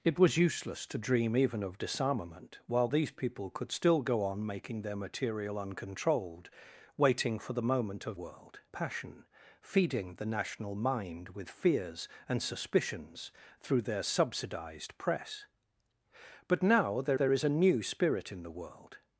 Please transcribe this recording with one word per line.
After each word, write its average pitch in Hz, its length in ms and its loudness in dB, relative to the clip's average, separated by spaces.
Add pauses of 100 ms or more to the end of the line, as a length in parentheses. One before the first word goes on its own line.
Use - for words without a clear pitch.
It 151 140 2
was 165 200 8
useless 156 500 0
to - 100 -6
dream 117 400 2
even 120 240 4
of 92 160 -4
disarmament 92 880 -2
while 123 220 2
these 143 240 0
people 104 400 -4
could - 200 -8
still 170 300 4
go 120 240 0
on 98 220 -2
making 107 340 -6
their 104 160 -6
material 104 640 -4
uncontrolled, 98 920 -2 (480)
waiting 131 420 2
for - 140 -8
the 117 140 0
moment 113 400 0
of 101 120 -6
world - 520 -14
passion, - 600 -8 (340)
feeding 120 560 0
the 107 100 -6
national 107 480 -4
mind 98 560 -4
with 95 200 -10
fears 98 580 0 (220)
and 123 120 2
suspicions - 880 -2 (280)
through 127 220 2
their 104 220 -4
subsidised 92 920 -2
Press. - 500 -2 (1000)
But 180 160 2
now 147 380 4
there 135 180 2
there 131 180 4
is 135 140 2
a 147 120 2
new 165 240 4
spirit 120 520 -2
in 90 100 -10
the 85 80 -10
world. - 480 -12 (200)